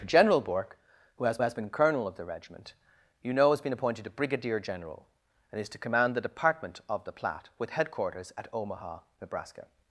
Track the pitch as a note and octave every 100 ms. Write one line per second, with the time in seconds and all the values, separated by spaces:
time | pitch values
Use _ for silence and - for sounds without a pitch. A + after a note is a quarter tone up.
0 | G2 E3 G#3+ E3 G2 F#2 - - _ _
1 | _ _ A#2+ A#2 A#2+ A#2+ G#2+ - D#3 C#3+
2 | G2+ F2+ F2 E2 - F2 - _ _ _
3 | _ _ B2 C3 C#3+ D3 C#3+ B2 B2 G#2+
4 | G#2+ - C#3 C3 A#2+ A2 F#2+ F#2 E2 -
5 | _ _ _ _ _ G#2+ G#2 - - A#2
6 | B2 B2 A2+ - D#3+ D#3+ F2+ F2+ - G2+
7 | F2+ - G2+ D2+ - _ A#2 - D#3 -
8 | F#2+ F2+ F#2 - G#2 A2+ G#2 F#2 F#2 E2
9 | _ _ F#2+ F2+ D2+ - - _ _